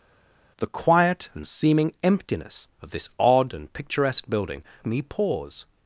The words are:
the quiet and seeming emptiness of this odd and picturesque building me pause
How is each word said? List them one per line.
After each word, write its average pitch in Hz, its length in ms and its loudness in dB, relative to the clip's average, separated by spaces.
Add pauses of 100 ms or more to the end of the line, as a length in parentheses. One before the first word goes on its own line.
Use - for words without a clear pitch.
(580)
the - 100 -4
quiet 175 640 2
and 76 100 -12
seeming 156 560 2
emptiness - 680 -2 (120)
of - 100 -16
this - 180 -8 (100)
odd 127 340 4
and 76 200 -12
picturesque - 560 -4
building 90 340 -2 (220)
me 120 160 -2
pause 120 640 -4 (200)